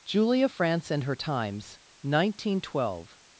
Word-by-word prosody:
Julia 245 +6 +4
France 170 -7 0
and 145 -2 0
Her 135 0 -2
Times, 110 - -5 0.2
nineteen 190 +7 +1
twelve. 95 - -4
155 Hz, 125 wpm, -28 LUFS, 135-200 Hz, 0.2 s, Julia